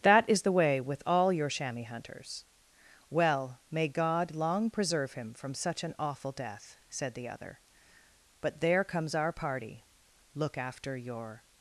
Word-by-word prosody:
That 210 +3 +11
is 215 -4 +6
the 195 - +3
way 155 -8 +5
with 140 +2 -5
all 180 +2 +6
your 150 -5 +1
chamois 125 -5 -4
hunters." 115 -1 -10 0.7
"Well, 140 -6 +3
may 160 -1 +1
God 165 +3 +1
long 170 +8 +1
preserve 165 - 0
him 120 -4 -10
from 135 +2 -8
such 170 +6 -2
an 165 - -5
awful 140 -2 -4
death!" - - -10
said - - -4
the - - -8
other. - - -12 0.8
"But - - -3
there 180 +4 +5
comes 165 -4 -3
our 160 +2 +2
party. 130 - -6 0.5
Look 155 0 -2
after 130 +1 -6
your 115 -3 -10
150 Hz, 160 wpm, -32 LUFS, 130-170 Hz, 0.8 s, That